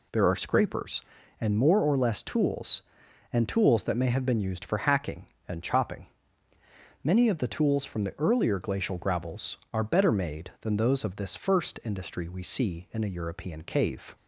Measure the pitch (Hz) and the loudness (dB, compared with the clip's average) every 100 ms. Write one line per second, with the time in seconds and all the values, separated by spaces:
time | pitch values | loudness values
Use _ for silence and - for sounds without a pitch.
0 | _ 113 92 95 - - 214 - - - | _ 2 4 2 2 2 2 -2 -6 -8
1 | - - - _ 110 104 139 202 151 139 | -8 -20 -20 _ 0 2 4 4 2 2
2 | 120 107 - 233 156 - - - _ _ | 0 0 -2 0 0 0 0 -2 _ _
3 | - - _ 120 113 226 190 113 - 107 | -20 -20 _ 0 2 4 4 4 2 0
4 | 127 127 131 117 95 92 - 107 - - | 2 0 0 0 0 -4 -4 0 2 0
5 | - 76 - _ - 85 - 131 123 - | -2 -10 -14 _ -10 -8 0 0 0 -8
6 | 98 _ _ _ _ _ _ - - _ | -14 _ _ _ _ _ _ -20 -20 _
7 | 139 214 240 175 123 - 147 143 - 110 | 0 4 2 2 -2 2 2 2 0 -2
8 | 98 - 160 247 156 98 - 98 - 90 | -4 -2 0 2 2 0 -2 -4 -2 -2
9 | 98 87 87 92 - - _ 113 110 175 | 0 -2 -4 -6 -8 -8 _ -4 2 4
10 | 202 104 85 76 - - 110 104 117 135 | 4 2 0 -6 -12 -8 -2 2 2 2
11 | 104 95 98 - - 190 - - 113 95 | -2 -4 -4 -2 2 2 0 -6 -6 -6
12 | - - 85 92 90 - 113 85 - 110 | -6 -6 -6 -4 0 2 0 -2 -8 -4
13 | 104 87 85 85 92 78 80 147 98 64 | -2 -2 -4 -6 -8 -8 -2 0 0 -2
14 | - - | -14 -20